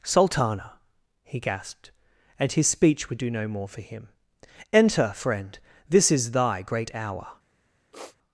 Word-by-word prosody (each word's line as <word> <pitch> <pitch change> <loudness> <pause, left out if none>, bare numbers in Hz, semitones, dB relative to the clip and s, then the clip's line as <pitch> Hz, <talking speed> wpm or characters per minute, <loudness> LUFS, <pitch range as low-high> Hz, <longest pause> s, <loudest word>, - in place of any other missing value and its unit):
"Sultana!" 130 - +1 0.4
he - - -10
gasped, - - -8 0.5
and 135 -1 0
his 155 -2 +3
speech 150 -4 +3
would 120 - -9
do 125 - -4
no 110 -2 -5
more 100 -2 -8
for 100 - -15
him. 110 +3 -16 0.6
"Enter, 215 - +5
friend. 100 -3 -5 0.3
This 185 +4 +6
is 130 -8 +1
thy 120 -7 0
great 115 +3 -6
hour!" 110 -4 -9
115 Hz, 135 wpm, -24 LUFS, 105-145 Hz, 0.6 s, This